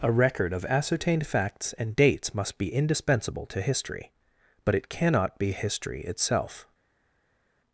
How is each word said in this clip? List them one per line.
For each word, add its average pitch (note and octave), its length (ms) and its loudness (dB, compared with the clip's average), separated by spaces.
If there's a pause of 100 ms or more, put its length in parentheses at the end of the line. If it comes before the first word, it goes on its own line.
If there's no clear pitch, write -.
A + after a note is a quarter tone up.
A A#2+ 80 4
record A#2 400 4
of F#2 140 -4
ascertained D#3 600 0
facts - 460 -2
and A2 220 -4
dates - 380 4
must G2+ 240 -4
be F#2+ 160 -2
indispensable D3 760 0
to F#2+ 120 -4
history - 520 -4 (520)
but G2+ 100 2
it - 160 -2
cannot D3+ 480 0
be G2 140 0
history - 500 -6
itself. - 680 -4 (1040)